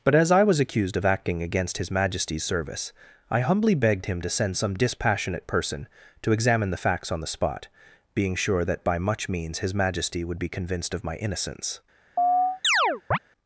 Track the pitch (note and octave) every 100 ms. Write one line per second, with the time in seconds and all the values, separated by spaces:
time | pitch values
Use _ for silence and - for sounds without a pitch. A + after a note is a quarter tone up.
0 | - D3+ E3 F3+ G#3+ D3+ C3 A2 F#2+ F#2
1 | F#2+ F#2+ - E2+ E2+ F#2 F2+ - E2+ F#2+
2 | F#2+ F2+ - D#2 - F2+ D#2 - - _
3 | - _ _ A#2 B2+ G3 A3 E3 A2+ G2+
4 | F#2 F2 F2 - G#2 F2+ G#2+ F#2 B2 -
5 | A#2 G2 - F2 - F#2 - C#2+ D2 -
6 | - _ - A2 A#2+ A2+ G2+ F2+ G#2+ F2
7 | - E2+ D#2 - E2 B1 - _ - -
8 | _ - G2 F#2 - F#2 F2 E2 - F2
9 | F#2+ A2 - F2+ E2 D#2+ F#2+ G2 F#2 F2+
10 | - F2 E2+ F2 F2+ - F2 F2+ - F2
11 | F2 D#2+ G#2+ E2+ - - - - _ _
12 | _ - F5+ F5+ F#5 F#5 - B5 B4 C#4
13 | _ - _ _